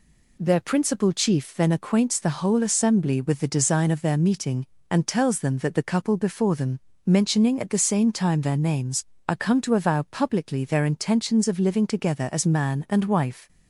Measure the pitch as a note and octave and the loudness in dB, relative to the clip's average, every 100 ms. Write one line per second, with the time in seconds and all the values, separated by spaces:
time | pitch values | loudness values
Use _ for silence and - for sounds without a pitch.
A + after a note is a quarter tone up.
0 | _ _ _ _ E3+ F3 - C#4+ C#4+ A#3+ | _ _ _ _ 0 0 2 0 0 0
1 | G3 E3+ - E3 - - E3 E3 - A3 | 0 0 0 0 0 0 2 2 0 0
2 | B3 - E3+ C#3+ F#3 A#3 A3+ - A3+ A3 | 0 -2 -4 -2 0 0 0 0 2 2
3 | D3+ C3 C3 D3 C#3+ D3+ C3+ D#3+ D#3+ D#3 | 2 -2 -2 -2 -2 -2 0 2 2 0
4 | D#3+ D3 F3+ G3 C#3+ B2+ C3+ - _ E3+ | 0 2 2 0 -4 -4 -6 -16 _ -2
5 | - A3+ C4 G#3 C#3 C3 D3 - - F3+ | 0 0 0 0 -2 -2 -2 -2 -2 -4
6 | - G#3 G3+ - A3 D3+ C3 C3 - - | 0 -2 -2 0 -2 0 -2 -6 -12 -6
7 | - F#3 G#3 G#3+ A3+ C4 G3 G3+ - G3+ | 2 2 4 2 2 0 -4 -2 0 2
8 | A3+ - F3+ D#3 C#3+ C#3+ D#3+ D3 B2+ C3 | 0 0 0 0 0 0 0 -2 -4 -6
9 | - - - E3+ F#3 B3+ A#3+ A3 F3 D3+ | -10 -12 -8 -4 0 0 2 0 2 0
10 | D3 - C#4 G3 - C3+ C3+ D#3 D3 D3+ | -2 -4 -2 -2 -2 -6 0 0 0 -2
11 | - A3+ - A3+ G#3+ F#3 F#3+ G3+ G#3 G3+ | 0 -2 2 0 2 0 0 0 -2 -2
12 | F3+ D3 B2+ D#3+ E3+ D#3 C#3 C3+ - G3+ | -2 -2 -4 0 2 2 0 -2 0 0
13 | G3 G3 B2+ - - _ | 2 0 0 -6 -20 _